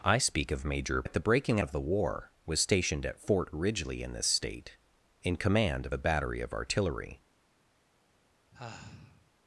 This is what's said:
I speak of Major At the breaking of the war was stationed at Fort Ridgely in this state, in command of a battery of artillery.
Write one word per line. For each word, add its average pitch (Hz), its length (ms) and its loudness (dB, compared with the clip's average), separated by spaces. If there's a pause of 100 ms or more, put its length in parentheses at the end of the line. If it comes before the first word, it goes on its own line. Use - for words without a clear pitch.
I 101 140 6
speak 78 320 0
of 69 160 -2
Major 67 380 0
At - 120 -10
the - 60 2
breaking 110 420 4
of - 80 -2
the 71 100 -2
war 95 520 -2 (140)
was 80 120 0
stationed 78 480 2
at - 140 -8
Fort 92 320 2
Ridgely 76 500 -2
in 62 100 -8
this 57 140 -4
state, - 500 -2 (460)
in 90 140 0
command 92 500 2
of 67 80 -2
a 69 60 -2
battery 67 420 0
of 58 140 -6
artillery. 58 640 -2 (2250)